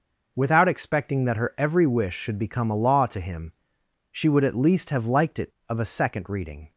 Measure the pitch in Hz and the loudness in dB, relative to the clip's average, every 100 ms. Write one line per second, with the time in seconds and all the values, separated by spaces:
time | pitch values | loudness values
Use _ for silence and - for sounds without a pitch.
0 | _ _ _ - 131 160 185 156 - 151 | _ _ _ -4 4 4 4 0 -2 -4
1 | - 139 123 110 120 - 147 175 160 120 | 0 0 0 0 -2 -2 0 2 2 2
2 | 95 - - 104 107 127 113 107 120 139 | -2 -4 -8 -6 -4 -2 -2 0 2 2
3 | 123 101 87 85 82 _ _ _ _ _ | 2 -4 -8 -8 -12 _ _ _ _ _
4 | _ - 156 143 135 113 147 185 - 139 | _ -2 2 4 2 2 2 2 0 -4
5 | 113 131 160 - - _ _ 113 110 - | 0 0 0 -4 -8 _ _ -4 -4 -2
6 | 131 107 87 101 78 73 76 | -2 -4 -6 -8 -8 -12 -16